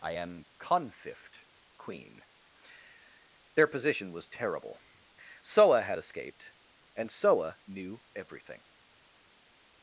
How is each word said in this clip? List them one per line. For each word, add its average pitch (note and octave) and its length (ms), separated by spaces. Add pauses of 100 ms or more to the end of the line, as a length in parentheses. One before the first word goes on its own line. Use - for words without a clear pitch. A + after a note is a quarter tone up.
"I E2 120
AM F2 340 (120)
Confift, - 840 (340)
QUEEN" A1 460 (1300)
Their D#3 120
position C#3 460
was E2+ 160
terrible. F2+ 500 (640)
Soa E3+ 380
had G2 180
escaped, - 560 (420)
and A2+ 160
Soa G2+ 560
knew G2 380 (100)
everything. D2 500 (1200)